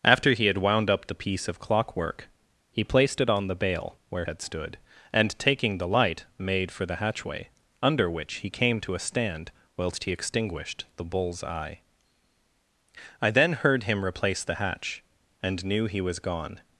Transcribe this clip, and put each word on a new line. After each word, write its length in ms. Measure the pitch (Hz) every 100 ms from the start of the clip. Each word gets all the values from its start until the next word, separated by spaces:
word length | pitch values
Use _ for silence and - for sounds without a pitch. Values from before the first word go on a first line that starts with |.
After 300 | - 123 143
he 140 | 117 104
had 100 | 98
wound 320 | 98 107 107
up 180 | 98 -
the 80 |
piece 320 | 98 101 95 -
of 120 | 85
clockwork 680 | - 107 113 - 82 - - _ _ _ _
he 120 | -
placed 340 | 107 131 135 -
it 100 | 123
on 180 | 101 98
the 80 |
bale 420 | 92 98 85 - - _
where 160 | 92
had 200 | 82 80
stood, 340 | - 80 73 - _ - -
and 260 | 110 110 -
taking 400 | - 139 117 95
the 80 | 87
light 380 | 113 107 80 - -
made 340 | 95 95 92
for 140 | -
the 120 | 92 85
hatchway, 520 | 107 - - 78 - _ _ _
under 300 | - 151 90
which 240 | 82 76
he 140 | - 98
came 300 | - 123 113
to 140 | -
a 60 | 90
stand 520 | - 127 113 80 80 _ _
whilst 280 | - 90 -
he 80 | -
extinguished 760 | 90 - 117 110 78 76 - - -
the 60 |
bull's 400 | 85 92 90 85
eye. 380 | - 82 78 - _ _ _ _ _ _ _ _ _ _ _ - - -
I 80 | 110
then 220 | 113 165
heard 320 | 151 143 131
him 200 | 107 104
replace 380 | 95 - 101 95
the 120 | -
hatch, 480 | - 101 - - - _ _ _ _
and 240 | 92 92
knew 220 | 95 104 110
he 140 | 98
was 180 | 92 85
gone. 420 | 95 85 78 - _